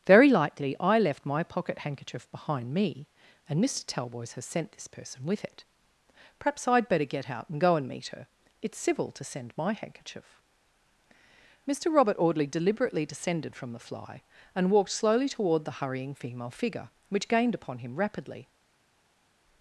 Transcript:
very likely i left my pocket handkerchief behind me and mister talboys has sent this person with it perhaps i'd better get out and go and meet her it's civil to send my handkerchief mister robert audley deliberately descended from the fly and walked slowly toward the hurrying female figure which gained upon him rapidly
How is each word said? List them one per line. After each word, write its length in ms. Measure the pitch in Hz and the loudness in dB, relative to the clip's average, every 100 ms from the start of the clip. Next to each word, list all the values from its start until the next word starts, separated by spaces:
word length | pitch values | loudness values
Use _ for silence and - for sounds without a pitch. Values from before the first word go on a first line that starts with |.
| - | 10
very 220 | 202 285 | 10 10
likely 460 | 214 147 - 139 - | 6 2 -2 -6 0
i 180 | 180 226 | 2 4
left 280 | 180 139 | 2 0
my 180 | 143 147 | -4 -4
pocket 360 | 170 185 - - | -2 -6 -6 -6
handkerchief 500 | 147 139 - - - | -8 -8 -10 -14 -14
behind 420 | - - 139 120 | -12 -4 -4 -2
me 340 | 160 202 - 147 _ - _ - | -2 -2 -4 -16 _ -20 _ -4
and 140 | 151 | 0
mister 240 | 269 - | 0 -2
talboys 480 | - - 123 120 117 | -6 -6 -6 -8 -12
has 120 | - | -12
sent 260 | - 175 156 | -6 -6 -6
this 160 | - - | -12 -18
person 380 | - 120 127 139 | -16 -16 -10 -4
with 160 | 208 | -4
it 200 | - - - _ _ _ _ _ - _ | -6 -14 -20 _ _ _ _ _ -20 _
perhaps 280 | 294 285 - | -2 -2 2
i'd 220 | 247 208 | 2 4
better 160 | 170 | 0
get 240 | 143 143 127 | 0 -4 -6
out 200 | 117 - | -8 -8
and 120 | 147 | 2
go 140 | 180 | 4
and 120 | 165 127 | 4 0
meet 200 | 131 - | -10 -12
her 180 | - - _ _ _ | -14 -18 _ _ _
it's 160 | 214 - | -10 -2
civil 320 | - 311 123 | -2 0 -4
to 120 | - | -8
send 300 | 135 147 120 | -12 -12 -10
my 180 | - 170 | -4 -4
handkerchief 680 | 220 - - - - - _ _ _ _ _ _ _ _ _ _ _ _ _ - | -4 -10 -14 -16 -16 -20 _ _ _ _ _ _ _ _ _ _ _ _ _ -6
mister 240 | 285 349 | -2 4
robert 260 | 311 208 - | 4 4 4
audley 300 | 170 156 143 | 2 4 0
deliberately 580 | 165 175 220 175 165 | 2 2 2 0 0
descended 500 | 151 - - 170 127 | -4 -4 -2 -2 -4
from 180 | - 127 | -10 -12
the 60 | 117 | -12
fly 440 | - 110 107 - _ - - | -12 -12 -12 -16 _ -20 -8
and 160 | 190 185 | 0 4
walked 180 | 208 190 | 4 4
slowly 400 | - 214 226 269 | 0 2 4 0
toward 360 | - 190 160 | 0 2 2
the 140 | 151 123 | 0 -6
hurrying 360 | 139 131 135 | -4 -4 -8
female 340 | 139 120 123 120 | -10 -10 -8 -12
figure 400 | - 240 - - _ _ | -4 -4 -4 -14 _ _
which 180 | 196 - | -4 0
gained 260 | 233 240 | 2 2
upon 240 | 185 - 123 | -2 -8 -10
him 180 | 123 | -10
rapidly 520 | 135 208 - 131 110 131 _ _ _ _ _ _ _ _ _ _ _ | -4 -4 -4 -12 -16 -18 _ _ _ _ _ _ _ _ _ _ _